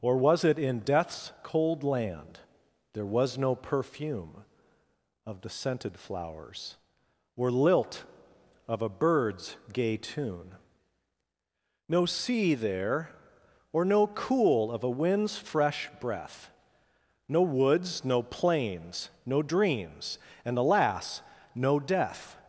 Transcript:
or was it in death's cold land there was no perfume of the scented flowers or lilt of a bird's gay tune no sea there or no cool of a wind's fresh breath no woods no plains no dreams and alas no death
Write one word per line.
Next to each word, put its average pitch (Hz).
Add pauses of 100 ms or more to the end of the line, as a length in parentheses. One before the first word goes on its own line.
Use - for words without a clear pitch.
or 123
was 151
it 156
in 131
death's 143 (100)
cold 160
land 107 (540)
there 107
was 120
no 131
perfume 123 (840)
of 98
the 90
scented 123
flowers 82 (600)
or 123
lilt 143 (600)
of 113
a 113
bird's 110 (140)
gay 113
tune 95 (1300)
no 175
sea 202
there 110 (580)
or 165
no 208
cool 185
of 113
a 123
wind's 190
fresh - (100)
breath 95 (800)
no 160
woods 160
no 127
plains 113 (160)
no 135
dreams 143 (280)
and 120
alas 123 (340)
no 135
death 143 (100)